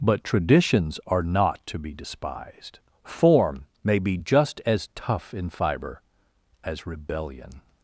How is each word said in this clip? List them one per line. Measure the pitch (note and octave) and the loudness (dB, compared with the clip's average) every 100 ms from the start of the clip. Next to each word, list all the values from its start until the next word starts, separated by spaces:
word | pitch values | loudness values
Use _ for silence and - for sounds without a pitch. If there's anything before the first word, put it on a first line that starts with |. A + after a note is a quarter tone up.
But | A2 G#2 | 2 0
traditions | - G#2+ E2+ D3+ - A2 D#2 - | 0 0 6 6 6 2 0 -6
are | - F#2 | -2 -2
not | F2 F#2 F#2 - - | 0 2 2 0 -10
to | E2+ | -10
be | D2+ | -10
despised. | C#2+ - - D2 C2 A#1+ - - - _ _ | -12 -14 -10 -10 -10 -16 -18 -20 -20 _ _
Form | - - E3 D3+ E2+ C#2 - _ | -20 4 6 6 4 -2 -16 _
may | G#2 G#2 | 0 0
be | F#2+ F2+ | 0 -4
just | E2+ C#3 D3 - - | 2 2 2 -2 -2
as | G#2+ - - | -2 -4 -10
tough | - G#2 - | -4 -4 -4
in | G2+ F2 | -8 -8
fiber | - E2 C#2 C2+ B1+ _ _ _ _ _ _ | -2 -2 -2 -8 -14 _ _ _ _ _ _
as | - D#2 - | -10 -8 -10
rebellion. | D#2 D2 D#2+ D#2 C2 - C2+ _ _ | -10 -8 -6 -8 -12 -18 -20 _ _